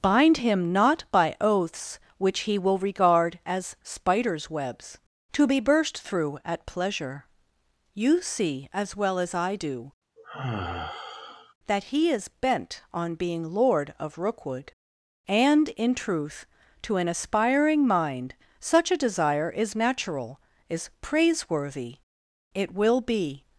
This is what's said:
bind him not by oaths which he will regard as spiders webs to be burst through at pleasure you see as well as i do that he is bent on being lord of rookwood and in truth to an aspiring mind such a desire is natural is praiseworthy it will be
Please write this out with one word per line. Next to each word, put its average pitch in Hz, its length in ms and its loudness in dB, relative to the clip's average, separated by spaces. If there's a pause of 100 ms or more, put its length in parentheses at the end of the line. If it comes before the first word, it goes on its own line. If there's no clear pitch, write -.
bind 277 360 6
him 196 360 0
not 226 380 4
by 170 280 4
oaths 196 600 0 (180)
which 190 240 0
he 208 160 -2
will 190 220 2
regard 175 680 2
as 180 380 -6
spiders 185 680 -2
webs 143 480 -8 (360)
to 294 120 6
be 269 140 2
burst 294 400 2
through 151 440 -4
at 170 220 -6
pleasure 175 600 -6 (680)
you 277 280 2
see 143 520 -4
as 196 220 -6
well 196 240 0
as 180 160 -4
i 180 200 -2
do 139 360 -6 (1800)
that 202 180 -2
he 320 260 0
is 220 180 -4
bent - 540 -4 (100)
on 170 220 -4
being 165 380 -4
lord 185 480 2
of 151 180 -8
rookwood 143 540 -6 (560)
and 285 400 4
in 240 260 -2
truth 156 500 -4 (380)
to 208 140 -2
an 175 100 0
aspiring 269 800 2
mind 143 480 0 (240)
such 330 320 2
a 359 60 2
desire 160 520 2
is 214 280 -2
natural 165 640 -4 (280)
is 165 200 -6 (120)
praiseworthy 147 1000 0 (540)
it 190 220 -4
will 226 260 4
be 185 440 -2 (140)